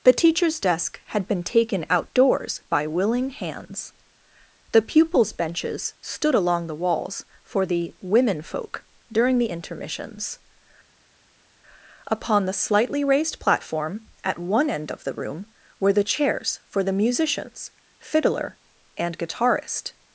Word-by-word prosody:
The 255 - +9
teacher's 330 0 +4
desk 175 -3 0
had 205 -4 -2
been 185 -4 -1
taken 225 -4 +2
outdoors 250 +10 +3
by 150 +1 +2
willing 215 +11 0
hands; 270 - -8 0.8
the 225 - +8
pupils' 290 - +4
benches 170 -2 -3
stood 305 -1 -1
along 175 -5 +2
the 155 -2 -7
walls 180 +2 -1 0.2
for 190 -1 -1
the 170 -2 -2
"women 200 -3 +3
folk" 440 - -8 0.2
during 245 +3 +3
the 240 -2 +1
intermissions; 170 - -7 1.7
upon 215 -2 +1
the 190 - -2
slightly 225 +8 +2
raised 285 +3 +2
platform 160 +8 0 0.2
at 190 -2 -1
one 220 - +1
end 150 0 -4
of - - -9
the - - -4
room 185 +7 -7 0.3
were 195 0 +4
the 205 0 +4
chairs 285 +8 0
for 195 -1 0
the 195 - 0
musicians, 240 +10 0 0.3
fiddler 310 0 0 0.4
and 170 0 -3
guitarist. 205 +9 -1
210 Hz, 130 wpm, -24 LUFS, 175-255 Hz, 1.7 s, The